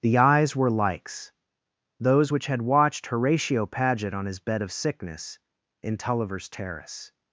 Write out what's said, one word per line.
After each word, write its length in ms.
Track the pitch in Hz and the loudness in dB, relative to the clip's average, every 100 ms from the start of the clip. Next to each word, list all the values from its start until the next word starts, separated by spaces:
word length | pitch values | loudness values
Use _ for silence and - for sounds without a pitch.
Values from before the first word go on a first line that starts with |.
The 160 | 117 120 | 4 6
eyes 380 | 131 147 151 | 8 6 4
were 160 | 131 131 | 2 2
likes 600 | 110 101 82 - - - _ _ _ _ _ _ _ | 2 0 -2 -10 -16 -16 _ _ _ _ _ _ _
those 340 | 127 139 147 | 2 4 2
which 160 | 147 - | 0 -2
had 140 | 127 | -4
watched 460 | 117 143 147 - - | 2 4 4 0 -4
Horatio 580 | 117 127 156 - 127 | 0 2 0 0 -2
Paget 480 | 104 - 127 117 104 | -2 0 0 0 -4
on 120 | 98 | -4
his 140 | 98 95 | -6 -6
bed 220 | - 110 | -4 -4
of 100 | 98 | -4
sickness 680 | - 156 - 90 78 - - _ _ _ _ | -4 -6 -4 -12 -12 -16 -18 _ _ _ _
in 140 | - 107 | -8 -6
Tulliver's 500 | 120 120 104 95 - | -2 -2 -2 -6 -10
terrace. 640 | - 92 80 - - - _ _ | -10 -10 -10 -12 -18 -18 _ _